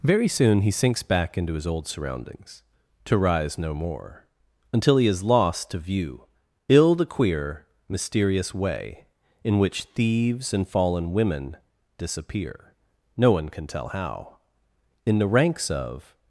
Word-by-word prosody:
Very 205 +9 +4
soon 110 - +4
he 105 +1 +2
sinks 125 +3 +1
back 90 -1 -1
into 85 -3 -3
his 80 +2 -6
old 80 -3 -4
surroundings, 65 -4 -9 0.4
to 110 - +2
rise 85 -4 0
no 80 -3 -5
more 80 -1 -9 0.5
until 125 +4 +5
he 125 - +5
is 95 -4 +1
lost 105 -5 +2
to - - -5
view 85 -6 -6 0.4
ill 155 +5 +8
the 175 0 +1
queer, 75 - -2 0.2
mysterious 95 0 -1
way 95 -2 -5 0.4
in 105 -2 +2
which 100 -2 0
thieves 120 +2 -1
and 95 -2 0
fallen 90 -3 0
women 90 -10 -1 0.4
disappear. - - -8 0.4
No 125 +1 +6
one 80 -7 -1
can 75 -1 -12
tell - - -8
how. - - -8 0.7
In 105 -1 +3
the 105 - +2
ranks 150 +10 +3
of 65 -2 -7
95 Hz, 145 wpm, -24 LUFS, 85-115 Hz, 0.7 s, ill